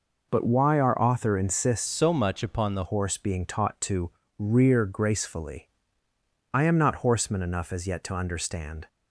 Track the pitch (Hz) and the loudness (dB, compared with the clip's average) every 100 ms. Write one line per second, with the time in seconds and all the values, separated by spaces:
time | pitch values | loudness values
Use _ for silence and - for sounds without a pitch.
0 | _ _ _ 117 - 120 143 151 131 - | _ _ _ 0 2 2 4 4 2 4
1 | 117 123 117 98 95 - 127 113 - - | 2 2 0 0 0 0 0 0 -4 2
2 | 156 170 101 - 110 - 107 98 92 107 | 2 4 0 -2 -6 -2 -2 -2 -2 -2
3 | 98 - 104 92 87 - 104 - - 95 | -2 -2 -2 -4 -4 -2 -2 -4 -4 -2
4 | 87 _ _ - 104 120 131 123 104 95 | -4 _ _ -8 2 4 6 4 0 -2
5 | 107 107 - 85 73 65 _ _ _ _ | -2 0 -4 -8 -10 -12 _ _ _ _
6 | _ _ _ _ _ 131 160 165 147 - | _ _ _ _ _ 0 2 4 2 2
7 | 127 117 - 101 90 87 85 92 92 85 | 2 2 0 -2 -2 -4 -4 -6 -4 -6
8 | - 92 90 82 - 87 76 78 - _ | -4 -4 -4 -4 -6 -8 -8 -12 -14 _
9 | _ | _